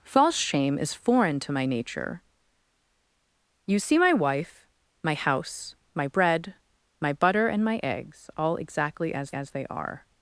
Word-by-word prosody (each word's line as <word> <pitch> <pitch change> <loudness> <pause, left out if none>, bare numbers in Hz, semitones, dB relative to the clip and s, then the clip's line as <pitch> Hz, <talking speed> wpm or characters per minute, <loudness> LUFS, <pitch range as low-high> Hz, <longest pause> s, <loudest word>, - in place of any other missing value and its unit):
False 295 +5 +5
shame 140 -1 +1
is 155 - -2
foreign 240 - +3
to 145 - -6
my 135 -2 0
nature. 120 -3 -4 1.4
You 200 +1 +2
see 305 +10 +3
my 360 +1 +7
wife, 145 - -1 0.4
my 160 -2 +1
house, 135 -2 -2 0.2
my 145 -1 -2
bread, 175 +3 +2 0.5
my 145 -2 +1
butter, 185 +9 +4
and 210 -1 +1
my 220 +1 0
eggs, 155 - -6
all 160 +2 0
exactly 155 +1 -3
as 140 0 -7
as 140 0 -8
they 135 -1 -6
are. - - -8
155 Hz, 155 wpm, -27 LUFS, 140-205 Hz, 1.4 s, my